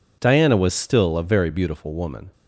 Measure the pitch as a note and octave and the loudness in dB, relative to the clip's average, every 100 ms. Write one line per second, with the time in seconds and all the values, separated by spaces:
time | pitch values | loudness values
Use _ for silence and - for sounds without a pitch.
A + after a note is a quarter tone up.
0 | _ _ B2 C#3+ D#3+ G#2+ F#2 - - B2 | _ _ 2 4 4 4 2 -2 0 2
1 | F2+ E2 F2 G#2 E2+ D#2+ F2+ D2+ D#2 D#2 | 2 -2 0 0 0 -2 -4 -6 -10 -8
2 | E2+ A#1 F#2+ _ | -8 -10 -18 _